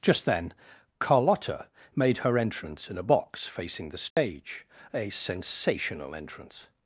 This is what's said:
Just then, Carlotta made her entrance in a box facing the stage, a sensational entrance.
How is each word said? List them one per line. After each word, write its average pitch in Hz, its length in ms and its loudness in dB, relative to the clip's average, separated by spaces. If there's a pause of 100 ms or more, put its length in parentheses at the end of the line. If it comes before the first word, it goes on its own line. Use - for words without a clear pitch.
Just - 240 4
then, 87 280 0 (440)
Carlotta 139 680 4 (280)
made 131 240 4
her 123 180 2
entrance 90 520 -2
in 95 80 -6
a 90 60 -6
box - 440 2
facing 85 420 -8
the 73 100 -10
stage, - 680 -4 (280)
a 107 180 -4
sensational - 1040 -4
entrance. - 520 -14 (180)